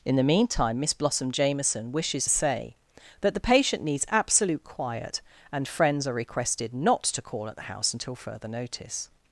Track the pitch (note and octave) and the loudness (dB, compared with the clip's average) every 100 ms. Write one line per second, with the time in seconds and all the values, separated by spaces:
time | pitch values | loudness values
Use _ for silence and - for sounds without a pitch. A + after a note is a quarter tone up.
0 | - C3+ C3 F3 A#3+ - A#2+ A#2 C#3+ - | 2 4 6 4 4 2 0 0 -2 0
1 | D3 - C3 B2 C#3+ C#3+ C3+ A2+ A2+ D3 | 0 0 -2 2 2 2 0 -2 -4 -4
2 | E3 C#3 - - D3+ A#2 A#2+ - _ - | -2 -2 0 2 2 0 -6 -16 _ -20
3 | - - G3+ G3 - C4 C4 - D3+ C#3+ | -20 0 0 0 4 4 4 -2 -2 -2
4 | - A3 - - G3 D3+ - - B2+ A#2 | 2 0 4 2 2 0 -4 -6 -6 -4
5 | - - - - - C#3+ C3+ - D#3+ C#3+ | -6 -10 -12 -20 -8 -6 -4 2 4 4
6 | C3+ A#2+ A#2 - A#2+ - A#2 B2 F#3 B3 | -2 -2 -2 -2 -2 -2 -4 0 2 2
7 | - - - A2 G#2+ - - G2 - A#2 | 0 -4 -6 -8 -8 -10 -10 -4 -2 -2
8 | - B2+ - A2 A2 A2+ B2 - - - | -8 -8 -10 -10 -8 -6 -6 -10 -10 -10
9 | - _ _ | -10 _ _